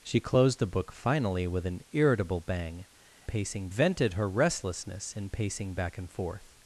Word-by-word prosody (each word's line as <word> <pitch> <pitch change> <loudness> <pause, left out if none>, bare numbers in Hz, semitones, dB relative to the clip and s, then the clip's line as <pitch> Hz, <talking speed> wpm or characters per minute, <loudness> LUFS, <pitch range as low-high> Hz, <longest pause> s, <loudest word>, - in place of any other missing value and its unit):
She 120 - +2
closed 130 +2 +5
the - - +1
book 95 0 -3
finally 95 -11 0
with 90 +1 -2
an 90 -1 -6
irritable 120 - +4
bang, 85 +1 -6 0.4
pacing 100 -2 -4
vented 120 - +3
her 105 +1 0
restlessness 100 - 0
in 100 -2 -7
pacing 100 0 -4
back 90 -1 -4
and 90 -1 -9
forth. - - -8
95 Hz, 160 wpm, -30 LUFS, 90-115 Hz, 0.4 s, closed